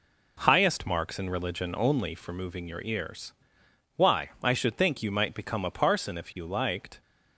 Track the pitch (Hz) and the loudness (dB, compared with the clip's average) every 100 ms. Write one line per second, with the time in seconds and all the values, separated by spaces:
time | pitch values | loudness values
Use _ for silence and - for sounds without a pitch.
0 | _ _ _ - - 151 196 - - 85 | _ _ _ 2 4 6 4 0 -2 -2
1 | 80 - 92 90 90 87 90 - 123 147 | -2 -4 -2 -2 -2 -2 -4 2 2 2
2 | 85 82 - 90 92 90 85 87 110 107 | 0 -6 -8 -6 -6 -6 -6 -8 -4 -4
3 | 80 - - _ _ _ _ _ _ - | -4 -10 -14 _ _ _ _ _ _ 2
4 | 180 92 73 - 120 127 120 - 185 135 | 4 4 -2 -2 0 2 0 2 0 2
5 | 110 101 104 123 - 110 92 - 160 202 | -2 0 0 -2 -4 -2 -2 2 2 2
6 | - 87 - - 85 101 123 90 - - | -2 -6 -8 -10 -4 -2 0 -2 -8 -20
7 | _ _ _ | _ _ _